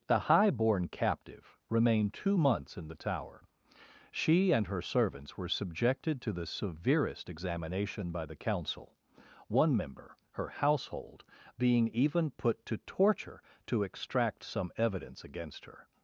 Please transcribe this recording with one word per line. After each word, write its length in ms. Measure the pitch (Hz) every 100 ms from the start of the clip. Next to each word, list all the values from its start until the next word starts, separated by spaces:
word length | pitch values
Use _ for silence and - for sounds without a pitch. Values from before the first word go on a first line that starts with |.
| -
The 120 | 113
high 300 | - 165 214
born 380 | 120 113 98 87
captive 680 | - 110 80 - - - _ _
remained 440 | 113 120 110 104
two 240 | - 196 196
months 420 | 143 90 69 -
in 100 | 78
the 80 | -
Tower. 480 | 104 87 - - _ _ _ - - - -
She 400 | - - 170 196
and 160 | 131 90
her 140 | 95
servants 560 | - 127 107 71 - -
were 100 | 87
subjected 720 | - 95 82 117 131 - 139
to 100 | -
the 140 | 87 82
severest 840 | - 101 80 95 156 98 67 -
examination 800 | 78 87 85 82 92 101 - 90
by 140 | 85 78
the 100 | 80
council, 600 | - 95 82 - - _ _ - - - -
one 280 | 110 160 120
member 400 | 73 67 - - _ -
her 80 | 85
household 800 | - 143 151 - 78 - - - - - -
being 320 | 123 120 113
even 400 | 113 147 170 156
put 360 | - 120 - -
to 120 | 110
torture 640 | - - 196 202 - - _ - -
to 180 | 117
extract 580 | 98 - - 127 117 -
some 300 | - 107 90 -
evidence 440 | 113 95 69 65
against 440 | - 78 80 - -
her. 240 | - - _